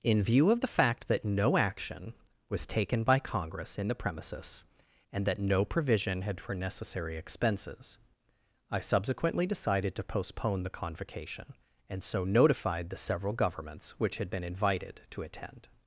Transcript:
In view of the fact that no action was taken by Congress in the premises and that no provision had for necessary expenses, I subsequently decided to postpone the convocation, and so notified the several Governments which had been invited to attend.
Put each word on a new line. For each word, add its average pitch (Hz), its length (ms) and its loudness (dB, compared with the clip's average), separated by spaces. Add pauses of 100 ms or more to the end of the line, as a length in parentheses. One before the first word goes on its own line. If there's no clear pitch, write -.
In 107 200 4
view 131 280 6
of 240 120 4
the 254 60 0
fact - 420 0
that 110 160 2
no 104 320 2
action 98 560 -4 (340)
was - 180 0
taken 113 380 0
by 131 160 4
Congress 82 580 -4
in 101 120 -2
the 104 120 -4
premises - 640 -4 (480)
and 101 140 -2
that 98 140 0
no 98 260 4
provision 107 560 2
had 95 180 -4
for - 140 -8
necessary 92 640 -2
expenses, - 800 -2 (720)
I 98 100 0
subsequently 127 680 2
decided 98 480 0
to - 80 -6
postpone 98 580 -2
the 90 80 -4
convocation, - 840 -8 (360)
and 95 140 -4
so 95 200 0
notified 95 680 4
the 92 80 -4
several 98 360 0
Governments 80 640 -2
which 104 200 0
had 92 120 -4
been 90 140 -4
invited 92 680 -2
to - 140 -10
attend. - 460 -12 (160)